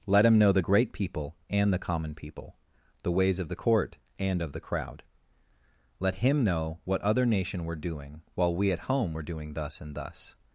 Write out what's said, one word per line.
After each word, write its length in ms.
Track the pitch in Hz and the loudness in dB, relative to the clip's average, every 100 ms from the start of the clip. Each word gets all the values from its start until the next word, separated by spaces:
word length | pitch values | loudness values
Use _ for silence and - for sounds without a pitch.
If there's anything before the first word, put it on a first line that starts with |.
Let 200 | - 101 | 4 4
him 120 | 113 113 | 6 8
know 140 | 104 | 6
the 100 | 95 | 4
great 340 | 82 101 127 | 4 2 2
people 420 | - 95 80 73 - _ | -2 -4 -4 -8 -10 _
and 240 | 101 101 | 0 2
the 60 | 90 | 0
common 360 | - 82 80 | 0 -4 -4
people, 420 | 76 76 - 73 - _ _ _ _ | -8 -12 -12 -14 -20 _ _ _ _
the 80 | 92 | -2
ways 280 | 87 95 90 | 2 2 0
of 100 | 80 | -4
the 80 | 87 | -2
court 420 | - 110 71 - _ - | 2 2 0 -8 _ -4
and 220 | 95 90 | -2 0
of 120 | 80 | -2
the 80 | 78 | -8
crowd. 420 | - 85 67 65 _ _ _ _ _ _ _ _ _ _ | -6 -6 -6 -12 _ _ _ _ _ _ _ _ _ _
Let 180 | 95 95 | -2 2
him 280 | 131 147 | 2 2
know 340 | 110 85 80 82 | 2 0 -2 -6
what 160 | - 95 | -4 -2
other 260 | 104 110 123 | 0 2 2
nation 380 | 104 90 90 | 0 -2 -6
were 100 | 82 | -6
doing 480 | 82 85 76 71 76 _ | -4 -6 -6 -10 -16 _
while 200 | - 87 | 0 0
we 180 | 87 98 | 2 0
at 80 | 85 | 0
home 340 | - 135 92 | -2 -2 -2
were 100 | 80 | -4
doing 320 | 78 80 78 | -6 -6 -6
thus 260 | 78 73 - | -6 -6 -8
and 140 | 76 | -8
thus. 420 | 73 71 - - - _ | -8 -10 -12 -14 -18 _